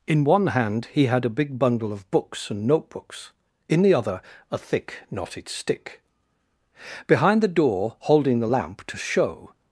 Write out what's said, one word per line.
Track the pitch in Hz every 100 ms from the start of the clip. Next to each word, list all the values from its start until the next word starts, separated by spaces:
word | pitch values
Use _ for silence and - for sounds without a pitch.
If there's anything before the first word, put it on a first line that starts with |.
| -
In | 156
one | 143 190 185
hand | 117 110 110 -
he | 151
had | 131 127
a | 123 110
big | 147 127
bundle | 127 117 110
of | 104 -
books | 165 - - -
and | 104
notebooks, | 110 160 - - _ - - _ _ _ -
in | 156
the | 196
other | 151 107 92 - - _
a | 113
thick | - 104 - - -
knotted | 104 85 - -
stick. | - - - - - _ _ _ _ _ _ _ _ - -
Behind | - 139 170 220
the | 208
door, | 170 143 92 107 -
holding | - 151 139 120
the |
lamp | 113 127 80 101 -
to | -
show | - 190 123 - - _ _